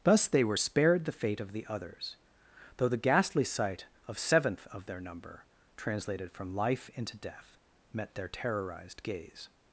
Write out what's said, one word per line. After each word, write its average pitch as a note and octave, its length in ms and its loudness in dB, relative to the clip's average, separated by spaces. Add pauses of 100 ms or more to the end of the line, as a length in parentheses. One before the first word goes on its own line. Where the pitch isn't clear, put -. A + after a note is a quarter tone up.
Thus G#3 240 6
they C#3 160 4
were G#2+ 140 2
spared D#3+ 500 4
the - 80 -4
fate G#2 280 -2
of G2 100 -8
the G#2+ 160 -8
others, F#2 500 -8 (600)
though B2 120 2
the A#2+ 80 2
ghastly C#3 480 4
sight G2 420 -2 (200)
of G#2+ 120 -8
seventh C#3+ 480 2
of F#2+ 180 -12
their F#2 160 -8
number, F2 440 -12 (320)
translated G2+ 540 -4
from F#2 240 -8
life A#2 400 0
into A2+ 220 -8
death, - 400 -14 (360)
met A2 220 -8
their F#2 140 -6
terrorized F#2 760 -6
gaze. - 460 -10 (240)